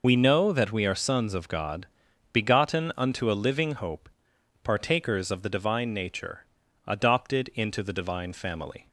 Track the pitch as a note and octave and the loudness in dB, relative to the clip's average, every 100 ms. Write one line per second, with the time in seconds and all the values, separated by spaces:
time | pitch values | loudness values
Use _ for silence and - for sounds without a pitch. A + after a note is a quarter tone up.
0 | B2 B2 C3 D3+ G#3 D3+ G#2 A2 G2+ F#2+ | 6 6 6 6 4 2 0 2 0 0
1 | - C3 A2 F#2+ - E2 D#2 D#2 - _ | 0 -2 -2 -4 -4 -6 -6 -8 -12 _
2 | _ _ _ A#2+ A2 B2+ D3 D#3+ E3 - | _ _ _ -2 6 4 6 0 -4 -2
3 | C3 B2+ A#2 G2+ A#2 C#3 D#3+ C3+ F2 D#2 | -2 0 0 2 0 0 -4 -4 -8 -8
4 | - _ _ _ _ _ - G#2+ - E3 | -14 _ _ _ _ _ -2 -2 0 0
5 | - G2 F#2 F#2+ G2+ F#2+ G#2+ A2+ A#2+ G#2 | 0 -2 -2 -4 -4 -2 -2 -2 -2 -4
6 | F2+ - E2+ E2 _ _ _ _ - G2+ | -6 -8 -10 -12 _ _ _ _ -6 0
7 | A#2+ B2+ - C3+ B2+ - G#2+ G#2+ G2 F#2+ | 2 2 0 -4 -4 -4 -4 -4 -4 -4
8 | F2+ F2+ F2+ F2 F#2 E2 D2+ - _ | -4 -4 -6 -8 -6 -6 -8 -12 _